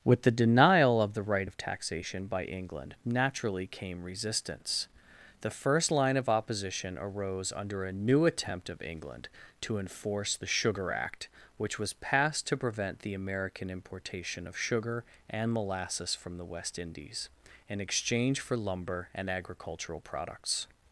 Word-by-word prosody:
With 125 0 +7
the 125 - +8
denial 125 +3 +9
of 105 -1 +3
the 110 - -2
right 100 -1 +1
of - - -12
taxation 95 +1 -4
by 95 -2 -2
England 95 -1 -9
naturally 120 -6 +1
came 90 -3 -9
resistance. 105 +5 -1 0.5
The - - -3
first 160 +5 +3
line 135 -3 +4
of 130 -3 +1
opposition 100 -4 0
arose 95 -1 -3
under 100 -1 -5
a 95 - -5
new 125 - +5
attempt 90 - 0
of - - -10
England 80 -1 -10 0.3
to 110 -3 -2
enforce 100 +2 -2
the - - -10
Sugar - - +2
Act, - - -4 0.3
which 105 0 -3
was 105 -3 -2
passed 140 +2 +2
to 145 - +2
prevent 105 -7 -3
the 100 -2 -5
American 95 -1 -5
importation 90 -1 -8
of - - -12
sugar 115 0 -1 0.3
and 110 +1 0
molasses 95 -5 -1
from 90 -1 -6
the 90 - -10
West 85 +1 -6
Indies, 80 -4 -7 0.4
in 100 0 -5
exchange 120 +7 +2
for 125 - -2
lumber 90 -4 -4
and 95 -1 -3
agricultural 95 -1 -7
products. - - -3
100 Hz, 150 wpm, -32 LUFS, 95-120 Hz, 0.5 s, denial